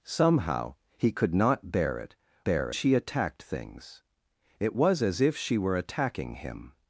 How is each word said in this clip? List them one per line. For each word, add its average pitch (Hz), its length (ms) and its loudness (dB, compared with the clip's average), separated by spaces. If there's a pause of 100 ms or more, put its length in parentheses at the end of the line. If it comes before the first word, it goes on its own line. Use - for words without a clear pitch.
Somehow, 80 720 2 (220)
he 117 140 2
could 92 240 0
not 104 360 2
bear 69 280 0
it, - 160 -14 (280)
bear 69 280 0
she 131 220 2
attacked 117 480 -2
things. - 600 -12 (560)
It 107 120 0
was 156 300 2
as 95 180 0
if 147 160 4
she - 220 0
were 95 180 2
attacking 78 600 -4
him. 62 380 -12 (160)